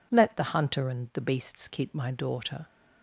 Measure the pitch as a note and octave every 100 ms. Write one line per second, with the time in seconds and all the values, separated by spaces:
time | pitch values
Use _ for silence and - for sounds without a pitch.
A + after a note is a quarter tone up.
0 | _ A#3 A3 - C3+ D#3+ C#3+ - C3 B2
1 | A#2+ - A#2+ C3 - - - - - D#3
2 | B2 B2+ C3+ B2+ - - D#3 _ _ _